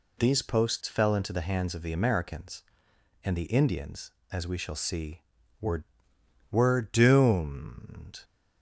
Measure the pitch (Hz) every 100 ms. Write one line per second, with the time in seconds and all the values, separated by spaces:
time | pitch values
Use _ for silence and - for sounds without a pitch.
0 | _ _ 120 139 - 113 113 - - -
1 | 107 104 101 90 82 95 90 85 82 82
2 | 117 101 85 80 90 - _ _ _ _
3 | _ _ 101 87 85 120 147 78 76 82
4 | - _ _ 92 87 90 - 78 - 87
5 | 78 80 _ _ _ _ 107 85 - _
6 | _ _ _ _ _ 107 123 127 110 117
7 | 120 135 127 95 76 69 52 - - -
8 | 80 - - _ _ _